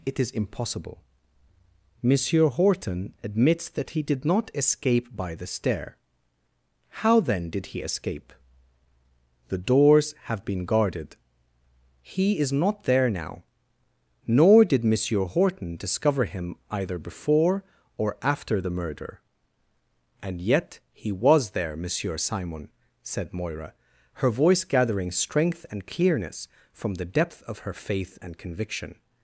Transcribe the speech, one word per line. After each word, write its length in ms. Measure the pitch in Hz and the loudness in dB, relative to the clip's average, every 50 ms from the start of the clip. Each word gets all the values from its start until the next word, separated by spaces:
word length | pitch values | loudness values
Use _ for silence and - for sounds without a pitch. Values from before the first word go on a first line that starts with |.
| _ | _
It 160 | 139 131 - | -6 -2 -2
is 120 | 127 117 | -4 -2
impossible. 720 | - 110 107 - - - 120 - - 101 78 - - - _ _ _ _ _ _ _ _ _ _ _ _ _ _ _ _ _ _ _ _ | -2 -4 -4 -4 -4 -6 -6 -4 -6 -8 -8 -10 -14 -16 _ _ _ _ _ _ _ _ _ _ _ _ _ _ _ _ _ _ _ _
Monsieur 460 | - 120 139 135 - - 165 160 160 | 2 2 4 4 2 2 4 4 4
Horton 640 | 147 117 147 185 202 185 185 - - 90 90 95 - - _ - | 4 4 4 4 4 2 2 -2 -6 -4 -4 -6 -8 -10 _ -10
admits 460 | 110 101 110 120 151 170 165 - - | -4 2 4 4 4 4 2 -4 -8
that 220 | _ - 139 - | _ -8 -8 -4
he 100 | - 156 | -4 -6
did 240 | 147 - 147 131 135 | -2 -2 -2 -2 0
not 240 | 151 180 214 - - - | 0 0 0 -2 -4 -6
escape 600 | 143 135 - - _ - 131 120 120 120 - - | -4 -2 -2 -4 _ 0 2 2 2 0 -2 -8
by 200 | 98 92 87 85 | -6 -6 -6 -6
the 100 | 82 90 | -8 -10
stair. 520 | - - - - 131 110 80 - - _ _ _ _ _ _ _ _ _ _ _ _ _ _ _ _ _ _ _ _ | -10 -10 -4 -2 -2 -2 -2 -6 -12 _ _ _ _ _ _ _ _ _ _ _ _ _ _ _ _ _ _ _ _
How 300 | - - - 220 233 233 | -14 -2 2 4 4 4
then 300 | 175 127 104 90 85 82 | 4 2 0 0 -2 -4
did 180 | 82 98 - | -4 -6 -6
he 140 | - - - | -6 -8 -8
escape? 520 | - - - - - 101 85 73 _ - - _ _ _ _ _ _ _ _ _ _ _ _ _ _ _ _ _ _ _ _ _ _ _ | -6 -6 -8 -4 -4 -6 -6 -6 _ -18 -20 _ _ _ _ _ _ _ _ _ _ _ _ _ _ _ _ _ _ _ _ _ _ _
The 100 | 98 90 | -6 -4
doors 560 | 90 - 127 139 143 147 147 151 147 - - _ - | 0 2 4 6 8 8 8 6 4 0 -10 _ -6
have 200 | - 117 104 - | -6 -6 -6 -4
been 220 | - 98 92 90 | -4 -4 -4 -2
guarded. 520 | 85 110 110 107 95 80 85 76 - - _ _ _ _ _ _ _ _ _ _ _ _ _ _ _ _ _ | 0 2 2 2 0 -2 -6 -10 -12 -16 _ _ _ _ _ _ _ _ _ _ _ _ _ _ _ _ _
He 380 | _ - - 185 190 202 208 151 | _ -8 -2 0 0 2 2 0
is 120 | 147 131 | 0 0
not 340 | 139 139 165 196 208 - _ | 2 2 2 0 -2 -2 _
there 240 | - 127 131 131 123 | 0 2 2 2 2
now 340 | 101 87 78 85 92 92 _ _ _ _ _ _ _ _ _ _ _ _ _ _ _ _ _ | 0 -2 -6 -8 -12 -14 _ _ _ _ _ _ _ _ _ _ _ _ _ _ _ _ _
nor 360 | - 113 127 160 190 214 226 220 | 0 4 6 8 8 8 8 8
did 220 | 180 147 120 113 | 6 4 2 4
Monsieur 400 | 110 110 104 - - 110 101 95 | 2 2 2 0 0 0 0 0
Horton 500 | 90 - 165 190 185 180 - 92 85 85 | 0 2 2 2 2 0 -4 -8 -8 -8
discover 460 | - - 82 - - - 151 139 139 113 | -8 -6 -8 -8 0 0 0 2 2 -2
him 320 | 82 87 92 87 87 80 _ _ _ | -2 -2 -6 -6 -6 -8 _ _ _
either 280 | - 101 98 90 92 | -6 -6 -4 -4 -6
before 680 | 87 - - - - - - 151 156 160 175 190 196 - _ _ _ _ _ _ | -8 -8 -10 -14 -6 0 2 2 4 4 2 0 -2 -6 _ _ _ _ _ _
or 200 | - 107 107 - _ | -4 -4 -4 -4 _
after 400 | - 135 147 - - - 117 98 | -2 -2 -2 -2 -2 -2 -2 -2
the 80 | 90 92 | -2 -4
murder," 500 | 90 90 87 82 73 - - - - _ _ _ _ _ _ _ _ _ _ _ _ _ _ _ _ _ _ _ _ _ | -4 -4 -6 -6 -8 -8 -12 -14 -14 _ _ _ _ _ _ _ _ _ _ _ _ _ _ _ _ _ _ _ _ _
"And 180 | - 98 92 85 | -10 -8 -8 -4
yet 400 | 87 101 131 170 175 _ - - _ _ _ | 0 0 0 0 0 _ -20 -20 _ _ _
he 180 | - - 110 | -10 -6 -6
was 380 | 98 92 107 135 156 156 123 101 | -6 2 4 4 4 4 2 -2
there, 260 | - 98 85 80 76 | -4 -4 -4 -4 -6
Monsieur 420 | 80 87 87 - - - 95 80 | -6 -6 -6 -6 -6 -4 -6 -4
Simon," 520 | 78 - - 110 98 90 87 80 78 78 - _ _ _ _ _ _ _ | -4 -4 -4 -4 -4 -6 -6 -8 -10 -12 -14 _ _ _ _ _ _ _
said 300 | - - 110 87 82 92 | -8 -6 -6 -6 -6 -6
Moira, 400 | 87 87 85 78 78 78 76 _ _ _ _ _ _ _ _ _ | -6 -6 -6 -6 -8 -10 -14 _ _ _ _ _ _ _ _ _
her 160 | - - 127 | 0 0 0
voice 340 | 110 123 147 175 185 180 - | 2 4 4 4 4 4 2
gathering 480 | _ - 127 127 117 104 98 90 92 | _ 2 2 2 2 0 -2 -2 -2
strength 540 | 90 - - - - 147 165 175 165 - - - | -2 -4 -4 0 0 0 0 0 -2 -4 -10 -10
and 180 | 110 101 - | -10 -10 -10
clearness 600 | - - - 175 185 165 117 90 76 - - - _ _ _ _ _ | -8 -2 0 2 2 2 0 -4 -6 -10 -14 -16 _ _ _ _ _
from 220 | _ - - 107 95 | _ -6 -4 -4 -4
the 180 | 90 90 90 | -4 -6 -2
depth 300 | - 160 170 170 - - - | 0 0 0 0 -4 -18 -12
of 160 | - 110 - | -12 -12 -10
her 140 | - 101 90 | -8 -10 -10
faith 460 | - - - 104 98 92 - - - | -10 -6 -4 -4 -4 -4 -6 -12 -16
and 160 | - 87 85 | -14 -14 -14
conviction. 580 | - - 87 85 90 107 - - - - 85 87 _ _ _ _ _ | -10 -10 -10 -6 -6 -6 -6 -6 -10 -10 -12 -14 _ _ _ _ _